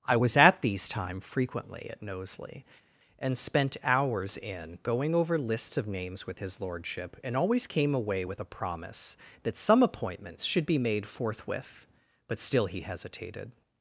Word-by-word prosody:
I 125 -2 +4
was 120 +2 +5
at 180 +5 +10
these 100 -8 0
time 90 +1 -5
frequently 125 +5 -5
at - - -13
Knowsley, 95 -2 -9 0.5
and 130 -2 -2
spent 135 +2 +1
hours 125 -6 +2
in 90 -5 -10
going 130 +7 0
over 170 -1 +3
lists 115 -1 -2
of 130 - -1
names 95 -1 -6
with 95 - -10
his 95 -1 -5
lordship, 90 -1 -7
and 125 -1 -4
always 240 - +2
came 145 -2 +1
away 100 -7 -1
with 95 +2 -8
a - - -5
promise - - -3 0.3
that - - -4
some 220 +4 +7
appointments 245 - -2
should 175 -6 +2
be 160 -4 +2
made 105 -4 -1
forthwith, 110 0 -7 0.4
but - - -4
still - - +3
he - - -8
hesitated. - - -8
115 Hz, 165 wpm, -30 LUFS, 95-140 Hz, 0.5 s, at